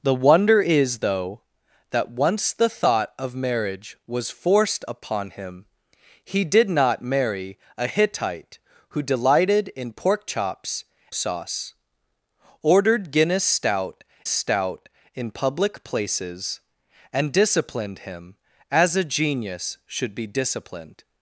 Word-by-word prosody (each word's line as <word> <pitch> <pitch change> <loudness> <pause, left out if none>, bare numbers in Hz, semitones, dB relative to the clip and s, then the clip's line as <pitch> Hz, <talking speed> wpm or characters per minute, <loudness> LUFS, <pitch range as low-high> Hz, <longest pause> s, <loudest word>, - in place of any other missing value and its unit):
The 135 -1 +3
wonder 170 +12 +7
is, 140 - +3
though, 95 +2 -3 0.5
that - - 0
once 145 - +1
the 230 - +3
thought 115 - +1
of 130 -1 -6
marriage 110 -6 -4
was 120 0 -4
forced 205 +4 +2
upon 110 -4 -6
him, 90 0 -12 0.6
he 195 +1 0
did 205 +5 +5
not 135 -10 +2
marry 110 -8 -2 0.2
a 120 - -1
Hittite 210 +8 -1 0.3
who 150 -3 -4
delighted 145 - +3
in 125 -3 -9
pork 205 - 0
chops - - -4 0.2
sauce, - - -4 0.9
ordered 195 +2 +4
Guinness 165 +6 +3
Stout 95 - +1 0.2
Stout 95 -2 -1 0.3
in 120 -3 -6
public 155 - -2
places, 95 -3 -4 0.5
and 140 +2 0
disciplined 160 - +1
him 90 0 -13 0.4
as 170 +2 +5
a 190 - +3
genius 130 - -2
should 100 - -5
be 115 - -5
disciplined. 100 - -5
130 Hz, 120 wpm, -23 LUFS, -, 0.9 s, wonder